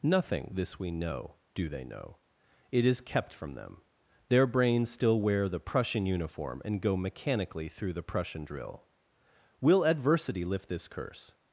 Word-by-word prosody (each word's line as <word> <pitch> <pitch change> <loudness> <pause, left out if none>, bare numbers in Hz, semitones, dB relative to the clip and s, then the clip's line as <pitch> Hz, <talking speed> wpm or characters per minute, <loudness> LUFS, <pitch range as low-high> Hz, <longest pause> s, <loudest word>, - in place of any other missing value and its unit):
Nothing 175 - +1
this 95 0 -4
we 90 -3 -4
know 85 0 -5 0.2
do 85 -4 -2
they 70 -3 -8
know. - - -13 0.5
It 120 -1 +4
is 125 0 +4
kept 125 - -2
from 70 - -10
them. - - -15 0.5
Their 130 +1 +7
brains 120 -1 +3
still 115 -2 +3
wear 100 -1 +2
the 90 -2 -4
Prussian 115 -4 0
uniform 90 -4 -4
and 105 -2 -2
go 100 -3 +2
mechanically 95 - -3
through 95 -5 -6
the 85 - -6
Prussian 85 -3 -4
drill. - - -10 0.8
Will 175 +6 +7
adversity 155 - +3
lift 95 +1 -4
this 85 -2 -5
curse? - - -10
100 Hz, 160 wpm, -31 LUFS, 90-125 Hz, 0.8 s, Their